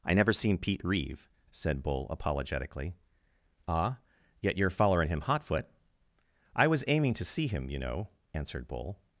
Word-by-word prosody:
"I 85 Hz, -, +3 dB
never 105 Hz, +4 st, +7 dB
seen 105 Hz, -3 st, +4 dB
Pete 95 Hz, +2 st, -2 dB
Reeve," 90 Hz, -6 st, -2 dB, 0.2 s
said 70 Hz, -5 st, -2 dB
Bull 70 Hz, -1 st, -2 dB
apologetically. 90 Hz, +1 st, -4 dB, 0.7 s
"Ah? 95 Hz, +10 st, 0 dB, 0.4 s
Yet -, -, +1 dB
you're 95 Hz, -1 st, +4 dB
follerin' 90 Hz, -4 st, +4 dB
him 80 Hz, -4 st, -2 dB
hotfoot?" 75 Hz, -, 0 dB, 0.9 s
"I 145 Hz, -, +7 dB
was 155 Hz, -3 st, +3 dB
aiming 145 Hz, -4 st, +4 dB
to -, -, -2 dB
see 160 Hz, -2 st, +3 dB
him, 70 Hz, -, -4 dB
you 70 Hz, -, -5 dB
know," 65 Hz, -, -5 dB, 0.2 s
answered 70 Hz, -5 st, -6 dB
Bull. 100 Hz, +1 st, -9 dB
95 Hz, 155 wpm, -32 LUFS, 75-105 Hz, 0.9 s, never